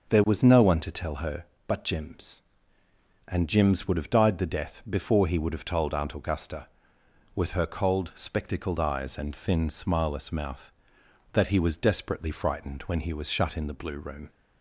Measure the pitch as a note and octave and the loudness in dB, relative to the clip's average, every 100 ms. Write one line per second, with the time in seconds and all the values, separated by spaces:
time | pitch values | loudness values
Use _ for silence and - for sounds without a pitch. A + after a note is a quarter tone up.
0 | _ A2 G#2 G2+ B2+ B2+ G2+ E2 E2+ - | _ 4 4 6 8 8 8 4 0 -6
1 | E2+ C#2+ E2 D2+ - _ - G2+ - E2 | -6 -4 -6 -6 -12 _ -6 -4 -2 -6
2 | D2+ - - - _ _ _ _ _ _ | -8 -12 -12 -14 _ _ _ _ _ _
3 | _ _ - F2+ D#2+ G#2 G2+ F#2+ - E2+ | _ _ -4 -2 2 6 6 4 0 -2
4 | D2+ A#2 A2 F2+ F2 E2 D2 - A2+ G2 | 2 4 4 2 -4 -4 -6 -12 -6 -6
5 | - G#2+ F#2+ E2+ D#2 D2+ - E2+ D2 D2+ | 2 2 4 0 -2 -6 -4 -2 -2 -2
6 | D2 D2 - D2+ - D2+ - _ _ _ | -4 -8 -6 -6 -6 -10 -14 _ _ _
7 | _ _ _ - E2+ - - - F#2+ F#2+ | _ _ _ -4 -2 -2 -4 0 0 0
8 | E2+ - - G#2+ - F#2 - E2 D#2 C2+ | -2 -8 -4 -4 -4 -6 -4 -2 -2 -2
9 | C2+ - D2 C#2+ - E2+ D#2 - - E2+ | -6 -6 -8 -6 0 0 0 -2 0 0
10 | D#2 C#2+ - D#2+ C#2+ C2+ - _ _ _ | 0 -4 -6 -6 -6 -10 -16 _ _ _
11 | _ _ _ - F2+ G2 E2+ D#2+ A2 - | _ _ _ 0 2 2 2 2 2 0
12 | - - D#2+ - E2 D2 C#2+ C#2 - E2+ | -4 -6 -6 -2 -2 -2 -8 -10 -4 -4
13 | E2 D2+ D2+ - E2 - D2+ C#2+ E2 D2 | -4 -4 -2 0 -2 -2 -6 -6 -10 -8
14 | D2 C#2+ D2 _ _ _ | -12 -14 -18 _ _ _